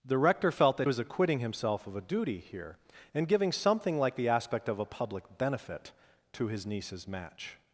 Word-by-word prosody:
The 130 0 +1
rector 175 +5 +5
felt 140 -4 +5
that 140 0 +2
was 135 -4 +2
acquitting 155 +5 +1
himself 110 -3 -2
of 100 -2 -12
a 100 - -5
duty 195 - -2
here, - - -12 0.4
and 155 +3 0
giving 200 -1 +4
something 200 -3 +2
like 130 -1 +2
the 125 -2 0
aspect 115 0 0
of 110 -2 -2
a 105 - -1
public - - -8
benefit - - -4 0.4
to 120 - -2
his 105 -2 -5
niece's 100 -3 -7
match. 95 -4 -10
125 Hz, 195 wpm, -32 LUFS, 105-160 Hz, 0.4 s, rector